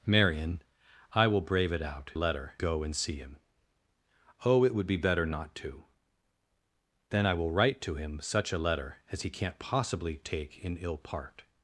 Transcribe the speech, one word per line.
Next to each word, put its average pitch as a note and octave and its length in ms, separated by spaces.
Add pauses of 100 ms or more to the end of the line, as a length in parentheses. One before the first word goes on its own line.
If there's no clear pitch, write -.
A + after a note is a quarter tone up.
Marian, E2+ 580 (500)
I A2+ 140
will G#2 140
brave F#2 300
it E2 100
out D2 320
letter D2+ 440
go E2 260
and D2+ 120
see D#2+ 200
him.' C2+ 220 (1040)
'Oh, B2+ 220
it A#2+ 100
would G2 120
be F#2+ 100
better F2 280
not D#2+ 300
to.' D2 300 (1200)
'Then G#2 160
I F#2 80
will E2+ 180
write A2+ 300
to D#2+ 140
him D2+ 260
such - 300
a F#2 60
letter D#2+ 400 (140)
as - 100
he F#2+ 80
can't - 300
possibly E2+ 580
take - 420
in F2 180
ill E2+ 200
part. - 460 (200)